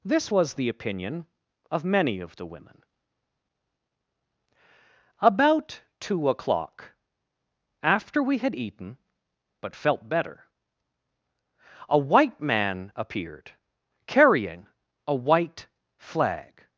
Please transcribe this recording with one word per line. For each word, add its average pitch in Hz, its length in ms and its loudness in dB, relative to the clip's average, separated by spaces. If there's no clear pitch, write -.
This 294 300 -2
was 180 220 2
the 127 160 -2
opinion 110 560 -8
of 160 120 -4
many 170 380 0
of 85 160 -14
the 87 80 -10
women. - 380 -18
About 277 600 4
two 160 300 0
o'clock, - 640 -4
after 208 400 0
we 262 140 0
had 226 180 -2
eaten 113 420 -10
but 101 140 -10
felt 117 340 -2
better, 147 360 -4
a 147 100 4
white 214 420 2
man 101 540 -2
appeared, 85 580 -8
carrying 110 600 2
a 147 80 0
white 156 520 0
flag. 95 680 -4